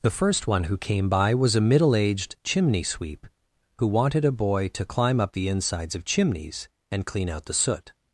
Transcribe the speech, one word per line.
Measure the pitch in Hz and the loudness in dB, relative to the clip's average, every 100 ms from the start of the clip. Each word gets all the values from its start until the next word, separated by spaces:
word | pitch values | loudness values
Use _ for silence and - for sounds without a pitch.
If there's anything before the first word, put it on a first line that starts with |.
The | 117 | -2
first | - 202 196 - | 0 0 0 0
one | 98 | 0
who | 82 95 | 0 -4
came | - 101 98 | -2 0 2
by | 95 101 | 2 2
was | 123 131 | 2 2
a | 110 | 4
middle | 110 143 160 | 4 4 4
aged | 110 104 101 - - | 4 2 -2 -6 -10
chimney | - 185 175 98 | -4 0 2 2
sweep, | 80 - 78 73 - _ _ _ _ - | -2 -6 -8 -10 -18 _ _ _ _ -2
who | |
wanted | 110 107 135 151 | 0 2 2 2
a | 147 | 0
boy | 120 101 98 95 | 0 0 0 -2
to | - | -6
climb | - - 123 127 | -4 0 2 2
up | 101 | 0
the | - 95 | -2 -2
insides | 95 - 85 82 | -2 -2 -6 -6
of | 90 - | -8 -2
chimneys | - 190 85 76 - - _ _ | 0 2 0 -8 -12 -16 _ _
and | 101 95 | -6 -4
clean | 101 90 | -4 -4
out | 80 - | -4 -4
the | |
soot. | - - 110 - _ _ | -2 0 -2 -8 _ _